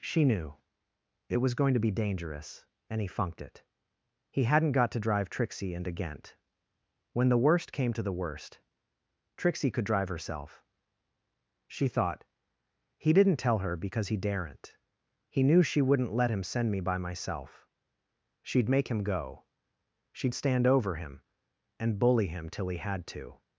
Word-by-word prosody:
She 160 -3 +2
knew. 85 - 0 0.7
It - - +1
was 125 0 +2
going 135 +1 +3
to - - +3
be 110 0 +1
dangerous 90 -8 -5 0.2
and 110 - -3
he 105 - -2
funked 90 -2 -4
it. - - -14 0.7
He 135 - +1
hadn't 150 +4 +4
got 125 -4 +3
to 120 - -3
drive 105 -3 0
Trixie 100 -6 -4
into 90 +1 -5
Ghent. 85 -4 -8 0.8
When 125 +1 +3
the 125 - +5
worst 155 +8 +4
came 125 -4 -1
to 115 - -4
the 100 - -2
worst 90 -5 -7 0.8
Trixie 155 -6 +1
could 115 -2 -2
drive 100 -3 +1
herself. 80 -4 -8 1.0
She - - -1
thought: - - -1 0.7
He 155 0 +3
didn't 195 -2 +7
tell 120 -4 +2
her 95 -2 -2
because 100 +4 -4
he 110 - -1
daren't. 95 -7 -5 0.5
He 135 - +1
knew 165 +6 +8
she 145 -2 +2
wouldn't 130 -4 +2
let 125 -1 +3
him 100 -4 -2
send 115 +3 -1
me 95 - -1
by 90 0 -1
myself. 90 -2 -7 0.7
She'd 125 -2 +1
make 135 +1 +3
him 110 -4 -2
go. 85 -10 -4 0.7
She'd 125 -2 -2
stand 125 -3 +1
over 125 -9 +4
him 70 -4 -11 0.6
and 115 -3 -1
bully 120 -4 +5
him 80 -1 -8
till 95 +3 -5
he 90 -1 -3
had 95 -2 -5
to. - - -11
110 Hz, 165 wpm, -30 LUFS, 90-125 Hz, 1.0 s, knew